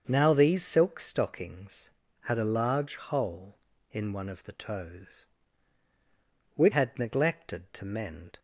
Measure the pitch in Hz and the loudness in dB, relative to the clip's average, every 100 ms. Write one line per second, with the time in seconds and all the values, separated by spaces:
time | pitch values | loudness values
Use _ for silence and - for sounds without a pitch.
0 | - 135 151 143 147 185 - 160 185 - | 0 4 6 8 6 6 2 4 4 0
1 | - - 104 - 87 87 98 - - _ | -6 -2 -2 -4 -12 -12 -12 -12 -12 _
2 | _ _ - 117 107 113 117 139 147 - | _ _ -4 -2 0 0 0 -2 -4 -10
3 | - 143 104 85 98 _ _ _ _ 107 | -4 -2 -2 -6 -16 _ _ _ _ -6
4 | 104 98 95 92 - - - 101 87 90 | -6 -6 -8 -10 -14 -14 -8 -8 -8 -16
5 | 98 - - _ _ _ _ _ _ _ | -20 -20 -20 _ _ _ _ _ _ _
6 | _ _ _ _ _ - 180 131 127 - | _ _ _ _ _ 4 4 6 0 -2
7 | 117 135 165 - - 87 87 - 98 107 | -2 0 0 -2 -12 -12 -12 -12 -8 -6
8 | 101 78 85 - | -8 -10 -18 -20